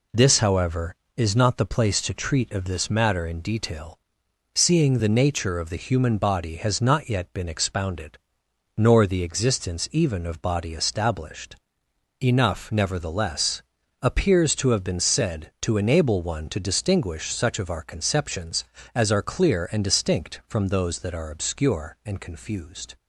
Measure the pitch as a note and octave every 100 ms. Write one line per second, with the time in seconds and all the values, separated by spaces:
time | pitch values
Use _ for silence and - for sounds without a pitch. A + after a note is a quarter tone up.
0 | _ A2 C3+ - G#2+ F#2+ F2 E2 E2 -
1 | _ - A2 G#2+ B2+ - G#2 - A2 -
2 | - - - C#3 A2+ G2+ F#2 F2+ - G#2+
3 | A2+ F2+ E2+ E2+ F#2 A2+ - D#2 D#2+ -
4 | _ _ _ _ _ - - F3 C#3+ B2
5 | G#2+ A2 C#3+ - G2+ F2 D#2+ E2+ - B2+
6 | B2+ G#2+ G#2 F#2 E2 E2 A2 F#2+ A#2+ D3+
7 | - G2 F2 G2 F2 D#2 - G2+ G2 E2
8 | D#2 - _ _ _ _ _ - A2 A#2
9 | G2+ F#2 F2 E2 A#2+ - - E2+ - D3+
10 | D#3+ F#2+ E2+ D2+ F2+ F2 E2 E2 - -
11 | A2 F#2 D#2 - - - _ _ _ _
12 | _ _ B2+ B2 A#2 F2 - G#2+ F#2+ F#2
13 | E2 F2 G2+ D2+ - - _ _ _ _
14 | B2+ - G3 F#3 D#3 - C3 A2 F#2+ F2+
15 | - - G#2 D#2+ - _ - G#2+ G#2 D#3+
16 | C#3+ G2 E2+ D#2+ D#2 G#2+ F#2+ - - F#3
17 | G2+ D#2+ - - A#2 - F2 E2 - E2
18 | - D3+ D3 - E2 - - - - B2+
19 | G#2+ G#2 - - F3+ F#2 F2 G#2+ G2 -
20 | - B2+ D#2+ - _ A2+ F#2+ F#2+ F2 E2
21 | F#2 E2 D#2 - - - C#3 F2 D2 -
22 | - F#2+ - E2 - G2+ D2+ - - -